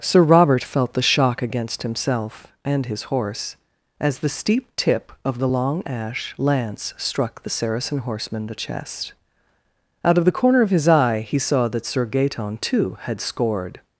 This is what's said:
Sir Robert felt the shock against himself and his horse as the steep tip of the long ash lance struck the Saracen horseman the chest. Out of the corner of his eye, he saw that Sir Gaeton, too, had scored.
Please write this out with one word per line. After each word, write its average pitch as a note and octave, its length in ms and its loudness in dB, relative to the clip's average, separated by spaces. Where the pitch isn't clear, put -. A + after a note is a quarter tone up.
Sir F3+ 200 6
Robert D3+ 400 6
felt B2+ 300 -2
the B2+ 100 0
shock B2+ 400 2
against A#2 400 -6
himself A2+ 640 -4
and C#3 220 -2
his G#2+ 160 -6
horse A2+ 520 -4
as C#3+ 200 -2
the D3+ 100 -2
steep - 460 -2
tip - 360 0
of B2+ 140 -2
the C3 100 0
long C3 380 0
ash A#2 520 -6
lance C3 640 -2
struck - 440 -4
the G3+ 80 -8
Saracen A#2+ 500 -4
horseman A2 460 -6
the A2 80 -8
chest. - 600 -10
Out E3+ 140 4
of E3+ 80 4
the F3 60 6
corner B3+ 280 4
of G#3 100 2
his E3 160 4
eye, B2 360 4
he C#3 160 -2
saw C3 300 0
that A2+ 180 -4
Sir B2 180 -2
Gaeton, A2+ 560 -2
too, - 420 0
had A2 200 -6
scored. G2+ 580 -2